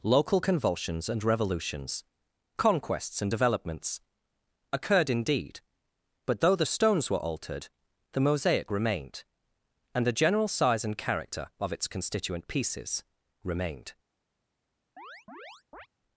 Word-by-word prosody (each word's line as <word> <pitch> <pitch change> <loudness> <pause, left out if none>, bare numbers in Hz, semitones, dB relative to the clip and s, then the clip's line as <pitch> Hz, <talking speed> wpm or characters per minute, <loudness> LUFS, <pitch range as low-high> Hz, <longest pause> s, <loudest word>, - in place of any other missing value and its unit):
Local 145 - +5
convulsions 90 - 0
and 115 -2 -2
revolutions, 95 - -1 0.5
conquests - - +1
and 100 - -1
developments, 105 -8 0 0.7
occurred 175 -9 +3
indeed, 120 +3 0 0.7
but - - 0
though 185 +4 +6
the 160 -8 +1
stones 210 - +3
were - - 0
altered 80 -1 -6 0.4
the 135 - 0
mosaic 145 -6 +2
remained, 100 - -2 0.7
and 125 -1 +1
the 120 - +4
general 195 - +4
size 120 - +3
and 105 -1 -4
character - - -3
of - - -3
its - - -2
constituent 85 -2 -4
pieces - - -2 0.4
remained. 85 -6 -5
115 Hz, 110 wpm, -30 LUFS, 90-150 Hz, 0.7 s, though